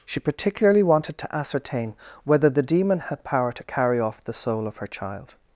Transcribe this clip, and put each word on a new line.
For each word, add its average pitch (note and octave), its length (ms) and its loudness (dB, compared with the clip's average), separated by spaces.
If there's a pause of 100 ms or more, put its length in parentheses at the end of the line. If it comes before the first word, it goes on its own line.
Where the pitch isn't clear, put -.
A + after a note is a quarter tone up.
She - 140 -6
particularly G3+ 640 2
wanted D#3 360 2
to - 160 -10
ascertain C3 600 -4 (280)
whether D3 260 6
the C3+ 140 2
demon F3+ 360 2
had - 240 -8
power B2+ 280 0
to - 120 -12
carry B2 360 0
off A2 240 -4
the A2+ 100 -8
soul A2 340 -4
of G#2 100 -10
her G#2 100 -10
child. G2 480 -12 (200)